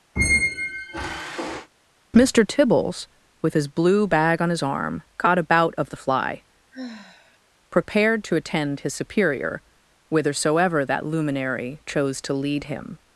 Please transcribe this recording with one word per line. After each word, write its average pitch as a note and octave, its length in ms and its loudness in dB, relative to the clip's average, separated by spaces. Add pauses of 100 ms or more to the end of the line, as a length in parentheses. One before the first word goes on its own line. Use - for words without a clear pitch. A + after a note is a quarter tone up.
(2250)
Mister A#3 300 6
Tibbles, F#3 640 2 (340)
with D#3+ 140 0
his D3+ 120 2
blue F#3 400 2
bag E3 340 2
on F3 80 0
his E3 140 -2
arm, C#3 400 -4 (140)
got F3 220 4
about E3 400 4
of D3 100 -4
the - 80 -12
fly, - 480 -2 (1300)
prepared G#3+ 540 2
to - 100 -2
attend D3 460 -2
his C#3+ 120 -6
superior C#3 720 -2 (480)
whithersoever D#3 760 2
that C3 220 -2
luminary C#3 800 -4
chose C#3 360 -4
to C#3+ 120 -6
lead C#3+ 300 -4
him. - 340 -10 (180)